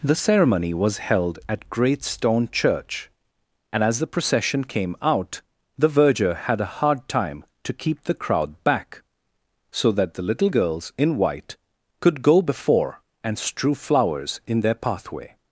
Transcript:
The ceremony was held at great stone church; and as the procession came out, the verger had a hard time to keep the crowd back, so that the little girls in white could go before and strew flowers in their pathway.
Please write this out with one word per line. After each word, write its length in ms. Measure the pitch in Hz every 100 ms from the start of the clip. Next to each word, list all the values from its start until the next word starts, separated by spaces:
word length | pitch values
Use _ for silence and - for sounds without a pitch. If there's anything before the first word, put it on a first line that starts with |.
The 120 | 139
ceremony 580 | 160 - 214 151 92 85
was 240 | 85 104 101
held 400 | - 104 87 82 -
at 220 | 107 -
great 340 | 117 127 143
stone 460 | - - 113 113 117
church; 600 | - 139 78 - - - _ _ _ _ _ _
and 120 | 110
as 160 | 110 117
the 80 | 156
procession 560 | - - 127 - 135
came 320 | 131 107 92 90
out, 400 | 147 120 92 - _ _ _ -
the 100 | 156
verger 460 | 143 147 113 95
had 260 | 82 - 110
a 60 |
hard 420 | 101 - 147 139 -
time 380 | 131 90 73 - _
to 100 | -
keep 300 | - 156 156
the 120 | -
crowd 480 | - - 90 76 76
back, 400 | - 123 - - _ _ _ _ _ _ _
so 200 | - 117
that 240 | 101 92
the 80 | -
little 260 | 90 113 202
girls 460 | 131 87 80 - -
in 200 | 151 135
white 400 | 85 73 - - _ _ _ _
could 220 | 175 143
go 200 | 147 175
before 600 | 160 131 - 110 69 - _ _
and 140 | 113 104
strew 360 | - - 135
flowers 640 | 143 - 143 101 73 69 - -
in 140 | 113
their 160 | 110 113
pathway. 580 | 123 92 - 73 - _ _